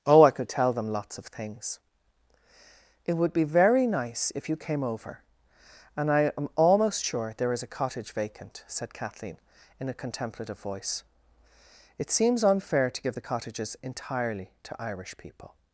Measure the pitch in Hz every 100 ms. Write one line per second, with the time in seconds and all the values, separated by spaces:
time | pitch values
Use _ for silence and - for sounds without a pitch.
0 | - 156 147 - 120 - 127 117 110 107
1 | 104 - - - 107 107 - - _ _
2 | _ _ _ _ _ - - - _ _
3 | - 170 170 165 151 165 196 254 254 175
4 | 120 113 - 139 - 156 - 147 127 113
5 | - - _ _ _ _ - - - -
6 | 151 147 151 - 147 - 165 202 220 -
7 | - 123 110 110 123 120 123 - 131 127
8 | 107 - 107 - 104 - - - 120 -
9 | 110 - 104 80 _ _ - _ 135 120
10 | 127 - 117 - 107 101 101 98 - -
11 | _ _ _ _ _ _ - - _ -
12 | 147 - 226 240 214 196 - 151 127 -
13 | 131 117 - 120 117 113 110 - 131 127
14 | - 127 120 101 92 _ - - 117 92
15 | 90 - - - - _ _